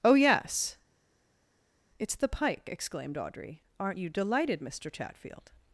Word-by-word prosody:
"Oh, 240 +4 +10
yes, 275 0 +6 1.2
it's 215 - -1
the 275 - +2
Pike," 295 0 -2
exclaimed 150 -4 -6
Audrey. 155 +2 -9 0.2
"Aren't 195 -1 -3
you 180 -2 -5
delighted, 210 - +1
Mister - - -8
Chatfield." - - -12
200 Hz, 125 wpm, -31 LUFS, 180-275 Hz, 1.2 s, Oh